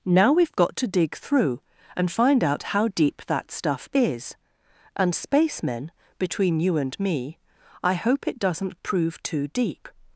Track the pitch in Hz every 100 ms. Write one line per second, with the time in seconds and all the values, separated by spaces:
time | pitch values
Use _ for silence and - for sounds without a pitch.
0 | 185 180 220 320 339 - 170 - 240 180
1 | 165 - - 285 160 123 _ _ - -
2 | 180 - 254 277 160 143 - 196 220 -
3 | 147 - - 151 - - 160 135 - 277
4 | 226 120 - - _ _ _ _ _ -
5 | 180 170 - 285 320 - 139 120 151 _
6 | _ _ 180 - 190 160 180 160 135 -
7 | 196 147 127 - _ _ _ - 180 180
8 | 233 277 - - 190 165 190 190 - 190
9 | 165 - - 151 147 247 226 - - -
10 | -